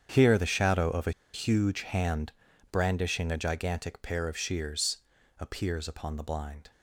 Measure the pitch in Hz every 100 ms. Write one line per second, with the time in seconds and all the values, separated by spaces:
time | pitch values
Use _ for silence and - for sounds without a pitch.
0 | - 131 127 107 87 - 95 90 82 85
1 | 87 - _ - - 107 101 95 - 95
2 | 87 78 - _ _ _ _ 92 92 90
3 | 90 - 82 82 82 82 90 85 85 -
4 | - 87 82 78 - 87 76 76 - -
5 | _ _ _ - 80 - 95 82 78 -
6 | 78 76 76 78 73 73 - _